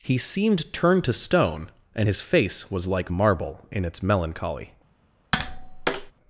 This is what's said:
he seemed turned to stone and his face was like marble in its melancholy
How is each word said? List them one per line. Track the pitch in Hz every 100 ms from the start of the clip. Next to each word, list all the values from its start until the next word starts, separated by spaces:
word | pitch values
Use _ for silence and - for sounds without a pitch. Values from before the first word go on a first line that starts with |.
he | - 127
seemed | - 190 220 190 -
turned | - 175 185
to | 151
stone | 110 - 180 101 78 80 _ _
and | -
his | 104 95
face | - 180 98 - -
was | 95 92
like | 92 87
marble | 87 107 90 71 67 -
in | 101
its | 85 -
melancholy | 92 101 82 80 85 69 - _ _ _ _ _ _ - - - - - - - - _